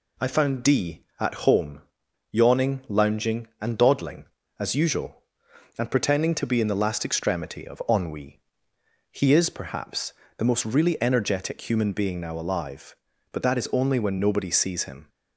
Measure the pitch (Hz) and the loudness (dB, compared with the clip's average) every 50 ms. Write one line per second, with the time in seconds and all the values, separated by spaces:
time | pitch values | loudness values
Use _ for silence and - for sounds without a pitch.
0 | _ _ _ _ 127 131 - 156 147 143 135 123 117 143 147 120 90 82 82 - | _ _ _ _ -4 0 2 2 2 2 0 2 4 4 4 4 2 -4 -8 -10
1 | _ _ _ - 110 - - - - 135 123 95 82 73 71 - - _ _ _ | _ _ _ -4 -2 -2 -2 2 4 4 4 4 2 -2 -12 -16 -20 _ _ _
2 | _ _ _ _ _ _ - 110 117 120 123 131 131 135 135 131 - - 104 104 | _ _ _ _ _ _ 2 4 6 6 6 4 2 -2 -2 -6 -6 0 2 4
3 | 107 104 107 107 - 113 110 117 117 _ _ _ 107 117 117 104 120 127 139 - | 4 4 2 0 -2 -2 -2 -4 -6 _ _ _ -6 -4 2 4 6 4 4 2
4 | 87 76 - 73 - _ _ _ _ _ _ _ 104 - - 147 160 165 - 85 | -2 -10 -10 -12 -18 _ _ _ _ _ _ _ -6 -2 0 0 0 0 0 -2
5 | 69 69 - _ _ _ _ _ _ _ - - - _ _ - 120 - - 135 | -4 -6 -12 _ _ _ _ _ _ _ -20 -20 -20 _ _ -6 -4 0 0 0
6 | - - 143 147 156 165 160 - - 120 123 120 110 107 101 98 104 107 107 - | 2 2 2 2 2 0 0 -2 -2 0 0 0 2 0 0 0 0 0 -2 -4
7 | - 143 - - - 107 95 85 82 - - - - - 69 - - - 117 98 | -6 -4 -6 -2 -2 -2 -2 -2 -6 -8 -10 -14 -12 -14 -12 -6 0 0 0 0
8 | 90 82 78 76 71 69 - _ _ _ _ _ _ _ _ _ _ _ _ _ | 0 -4 -6 -10 -12 -14 -18 _ _ _ _ _ _ _ _ _ _ _ _ _
9 | _ _ _ - 143 131 143 170 170 - - - 95 - - 80 - - - - | _ _ _ 0 2 4 4 4 2 0 -6 -10 -10 -8 -8 -8 -10 -8 -8 -8
10 | - - _ _ _ _ _ - 113 120 120 - - 117 113 143 165 175 165 - | -8 -10 _ _ _ _ _ -2 0 0 0 0 -2 0 0 2 2 2 0 0
11 | 120 123 131 120 101 - 101 92 - - - - - - 117 110 110 104 92 - | 0 2 2 2 2 0 -2 -4 -4 -8 -10 -10 -4 -2 0 0 0 0 0 0
12 | 101 95 90 87 85 82 82 82 82 87 95 87 76 69 69 69 - - - _ | -2 -2 -2 -4 -6 -6 -6 -6 -4 -2 -2 -2 -4 -6 -10 -12 -16 -20 -20 _
13 | _ _ _ _ _ _ - - - 123 131 127 107 - - 127 131 139 131 123 | _ _ _ _ _ _ -6 0 0 0 0 0 -2 -2 0 0 2 2 0 0
14 | 107 101 95 95 98 104 98 101 95 87 - - - 95 90 85 - - 67 69 | 0 0 -2 2 0 2 2 0 -2 0 -2 -2 -2 -2 -4 -4 -6 -8 -10 -16
15 | 76 _ _ _ _ _ _ | -18 _ _ _ _ _ _